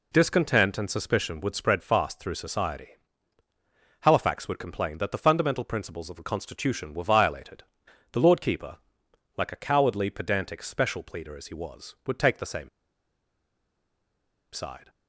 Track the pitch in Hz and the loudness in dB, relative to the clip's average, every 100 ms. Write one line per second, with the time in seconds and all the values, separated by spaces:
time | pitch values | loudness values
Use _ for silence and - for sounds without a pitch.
0 | _ 156 165 180 156 120 98 104 104 107 | _ 2 4 2 4 4 4 2 -4 -6
1 | - 110 - 80 98 - - 98 - 107 | 0 0 0 -6 -6 -2 0 0 2 0
2 | 73 - 98 - 82 - 87 71 - - | 0 -6 -8 -8 -6 -4 -4 -6 -16 -20
3 | _ _ _ _ _ _ _ _ _ _ | _ _ _ _ _ _ _ _ _ _
4 | 156 156 - - - 95 - - 87 80 | 4 6 4 -4 -8 -8 -8 -4 -4 -2
5 | 101 110 156 165 147 127 120 110 - 82 | -6 2 2 2 0 -2 -4 -6 -6 -12
6 | 80 87 - 104 - - 139 120 78 76 | -12 -12 -6 -6 -6 -4 -4 -2 -6 -6
7 | 87 107 92 69 - - _ _ _ _ | 4 6 6 0 -14 -20 _ _ _ _
8 | _ 123 165 - - 87 69 - _ _ | _ 4 6 6 2 -4 -6 -14 _ _
9 | _ _ _ - 92 - - 143 139 101 | _ _ _ -6 -6 -6 0 4 4 2
10 | 101 - 101 98 87 - - - 127 90 | -4 -4 -2 -2 -2 -10 -8 -2 -2 -2
11 | - 87 78 73 - 80 80 64 - _ | -8 -12 -10 -14 -12 -10 -10 -12 -20 _
12 | - 127 139 - 113 82 69 _ _ _ | -8 2 2 2 -8 -8 -10 _ _ _
13 | _ _ _ _ _ _ _ _ _ _ | _ _ _ _ _ _ _ _ _ _
14 | _ _ _ _ _ - 71 64 - _ | _ _ _ _ _ -12 -12 -14 -20 _